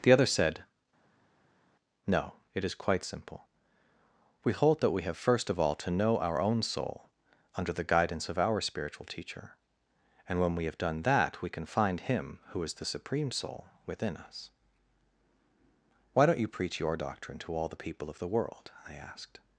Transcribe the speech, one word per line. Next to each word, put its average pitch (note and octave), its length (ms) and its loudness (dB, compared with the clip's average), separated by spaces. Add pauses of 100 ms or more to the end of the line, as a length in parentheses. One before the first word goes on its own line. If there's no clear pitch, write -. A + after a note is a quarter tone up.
The B2 80 8
other C3 140 8
said, D#2+ 400 0 (1400)
"No, F#2 280 0 (180)
it F#2+ 100 -2
is F#2 120 -4
quite - 300 0
simple. - 420 -12 (960)
We A#2+ 100 2
hold D3+ 280 4
that G2 120 4
we F#2+ 100 2
have E2+ 140 -4
first B2 320 2
of F2 100 -2
all D2+ 180 4
to - 140 -6
know G#2 280 2
our E2 200 0
own A2+ 220 2
soul - 480 -6 (460)
under F2 180 -2
the E2 180 -4
guidance E2+ 380 2
of E2+ 80 -4
our G2 240 2
spiritual - 460 -6
teacher, - 500 -14 (720)
and F2+ 120 0
when F2 140 4
we E2+ 120 0
have D#2 100 -4
done D#2+ 260 -2
that A#2+ 380 2
we A2+ 80 -4
can D#2+ 160 -8
find F#2+ 360 0
him, D#2+ 400 -4 (100)
who F2+ 120 -4
is D#2 120 -6
the - 100 -12
Supreme C#3 460 -4
Soul, - 360 -8 (200)
within F2+ 280 -4
us." - 360 -16 (1600)
"Why C3+ 140 8
don't E3 140 2
you G#2+ 60 2
preach - 320 -4
your D#2+ 180 0
doctrine C#2 420 -8
to E2 180 -6
all D#2+ 120 -2
the - 140 -10
people D#2 280 -8
of - 80 -16
the F2 140 -4
world?" - 380 -4 (160)
I D#2 60 -14
asked. - 460 -16 (200)